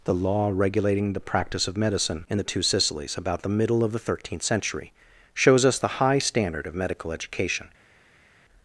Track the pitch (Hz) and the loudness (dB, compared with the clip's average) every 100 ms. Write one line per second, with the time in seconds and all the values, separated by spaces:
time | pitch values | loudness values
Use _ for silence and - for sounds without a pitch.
0 | - 92 92 104 104 95 98 104 101 101 | 0 0 2 0 0 2 2 2 2 0
1 | 101 95 - 95 90 95 - 92 110 98 | 0 -4 -2 -2 0 -4 -4 0 0 0
2 | - 80 - 104 90 98 85 101 - 76 | -2 -4 -4 -4 -2 -2 0 2 0 -2
3 | 71 - 92 87 - 104 113 117 113 113 | -8 -6 -4 -2 0 0 2 2 2 -2
4 | - 87 - 85 - 107 - 76 - _ | -4 -4 -6 -6 -2 0 -2 -8 -12 _
5 | - - - - 143 131 131 - 113 - | -20 -20 -14 4 6 8 6 2 -4 0
6 | 131 139 - 120 92 80 78 87 90 90 | 2 2 2 0 0 -2 -6 -4 -4 -4
7 | 82 80 - - 92 - - - _ - | -6 -8 -8 -4 -4 -4 -8 -20 _ -20
8 | _ _ - _ _ - | _ _ -20 _ _ -20